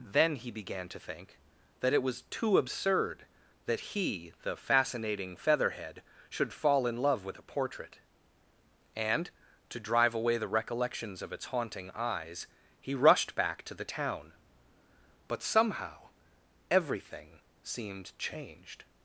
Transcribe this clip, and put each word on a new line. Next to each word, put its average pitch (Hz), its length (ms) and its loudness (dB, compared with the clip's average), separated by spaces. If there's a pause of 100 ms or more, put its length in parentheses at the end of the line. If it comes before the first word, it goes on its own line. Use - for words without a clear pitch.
Then 147 300 4
he 120 160 -8
began 98 380 -6
to 92 100 -10
think 87 420 -12 (420)
that 127 120 4
it 139 100 4
was 127 200 -2
too 214 340 2
absurd 135 680 0 (400)
that - 280 -2
he, 110 400 -4 (100)
the 92 140 -2
fascinating 107 800 0
Featherhead, 98 680 0 (260)
should 127 240 -4
fall 143 340 4
in 117 100 0
love 123 280 0
with 95 120 -6
a - 60 -18
portrait; - 560 -6 (960)
and, 110 360 -2 (380)
to 120 120 -8
drive 117 340 4
away 117 220 2
the 110 100 -2
recollections 110 760 -2
of 90 120 -6
its - 140 -10
haunting 110 480 -6
eyes, 90 540 -6 (320)
he 135 160 -4
rushed 143 400 6
back 87 280 0
to - 120 -12
the 98 120 -8
town; 92 480 -6 (920)
but 117 140 -4
somehow 175 680 2 (600)
everything 104 680 0 (220)
seemed 98 560 -8
changed. - 680 -10 (200)